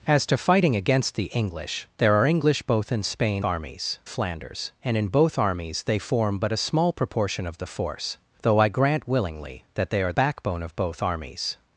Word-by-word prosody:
"As 150 -3 +5
to 140 - +2
fighting 180 - +4
against 125 +6 +2
the - - -2
English, 100 -10 -4
there 105 -2 +5
are 105 - +5
English 150 -2 +3
both 110 -4 0
in 115 -5 -1
Spain 100 +1 -1
armies 85 -6 -3
Flanders, 85 -3 -5
and 120 -3 -1
in 105 -1 +1
both 155 +9 +3
armies 85 -5 -1
they 110 -3 0
form 105 -5 0
but 110 0 0
a 110 - 0
small 165 +2 +2
proportion 105 - -2
of 85 0 -9
the - - -7
force, - - -5 0.2
though 110 -2 +4
I 110 0 +7
grant 140 +8 +1
willingly 80 - -3
that - - -2
they 100 - +1
are 90 -1 -1
backbone 105 - 0
of 85 0 -10
both 90 -4 -3
armies. 85 -3 -3
105 Hz, 195 wpm, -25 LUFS, 90-130 Hz, 0.2 s, I